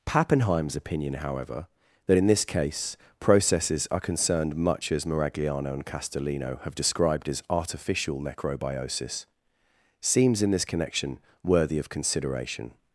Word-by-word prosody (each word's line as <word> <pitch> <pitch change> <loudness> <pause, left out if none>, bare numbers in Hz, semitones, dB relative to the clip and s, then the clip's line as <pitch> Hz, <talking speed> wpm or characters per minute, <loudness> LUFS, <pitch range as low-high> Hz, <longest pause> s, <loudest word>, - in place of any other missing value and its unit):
Pappenheim's 115 - +3
opinion 70 -3 -4
however, 70 -2 -7 0.4
that 95 -1 +7
in 90 +1 +5
this 105 0 +5
case 70 0 -2 0.2
processes 85 -7 +4
are - - 0
concerned 80 -4 +1
much 85 +1 0
as 75 -2 0
Maragliano 75 -3 -2
and 70 0 -7
Castellino 70 -2 -5
have - - -8
described 75 -3 +2
as 70 - -3
artificial 85 -4 -2
necrobiosis, 65 -2 -5 0.7
seems 125 -4 +5
in 100 - +3
this 95 -3 +3
connection 70 -3 -3 0.2
worthy 80 -4 +3
of - - -8
consideration. 60 -2 -3
75 Hz, 125 wpm, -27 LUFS, 70-90 Hz, 0.7 s, that